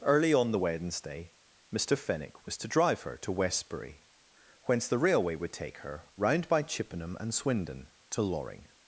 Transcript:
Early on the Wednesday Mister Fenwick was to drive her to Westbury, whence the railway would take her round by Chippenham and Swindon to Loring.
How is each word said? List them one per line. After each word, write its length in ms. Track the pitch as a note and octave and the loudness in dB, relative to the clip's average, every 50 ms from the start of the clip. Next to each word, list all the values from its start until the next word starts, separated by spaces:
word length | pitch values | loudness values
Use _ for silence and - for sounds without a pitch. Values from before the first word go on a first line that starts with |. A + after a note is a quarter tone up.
| - | 4
Early 300 | C#3 C#3+ D3 D#3+ D#3+ D3+ | 4 4 6 6 6 6
on 160 | C3 A#2+ A#2 | 6 6 4
the 60 | A2 | 2
Wednesday 760 | G2 F#2 F2 E2 E2 F2 F2 E2 - - D2+ C#2+ D2+ F2 - _ _ _ _ _ _ _ _ - | 2 2 2 0 0 -4 -4 -6 -6 -8 -8 -10 -10 -10 -14 _ _ _ _ _ _ _ _ -4
Mister 240 | G#2+ - - C#3+ | -4 0 0 0
Fenwick 480 | C3+ - - F#2 D#2 D2+ - - - _ | 0 0 -4 -4 -4 -4 -10 -14 -16 _
was 120 | - - - | -12 -10 -8
to 100 | - - | -8 0
drive 320 | - D#3+ E3+ E3+ A#2+ - | 2 2 4 4 2 -2
her 160 | - C#2 B1 | -4 -10 -10
to 160 | - - - F#2 | -8 -6 -4 0
Westbury, 720 | F#2 F#2+ F2+ - - - - - D2 - C2+ D2 - _ _ _ _ _ _ _ _ - - - _ _ | 2 2 2 0 -4 -4 -6 -8 -8 -8 -12 -14 -18 _ _ _ _ _ _ _ _ -20 -20 -20 _ _
whence 240 | - B2 A#2+ - | 0 0 0 2
the 160 | - B2+ A#2+ C#3+ | 0 2 2 4
railway 320 | F#3 F3+ B2+ F#2 F2 E2 | 4 4 4 2 0 -2
would 160 | D2+ E2+ E2 | -2 -4 -6
take 280 | - - E2 C#2+ - - | -6 -8 -10 -10 -10 -12
her 300 | - D2 D2 D#2 - - _ | -12 -10 -10 -12 -12 -18 _
round 320 | F#2+ G2+ G#2+ C#3+ F3 E3+ | 0 2 2 2 2 2
by 160 | - E3 D#3 D3 | 2 2 2 2
Chippenham 540 | - - - A2+ - - F2 E2 E2+ F2+ - | -2 -4 -6 -6 -6 -6 -8 -6 -6 -8 -6
and 160 | - A2+ A2 | -6 -4 -4
Swindon 540 | - - C#3 B2+ G#2+ F2 D#2 C2+ C2+ C2+ - _ _ _ _ | -2 0 0 0 0 -2 -4 -8 -12 -14 -16 _ _ _ _
to 100 | - - | -2 0
Loring. 480 | G#2+ F#2+ F2 D2+ C2 A1 G1+ G1+ - - _ _ _ | 0 0 0 -2 -4 -8 -12 -14 -18 -20 _ _ _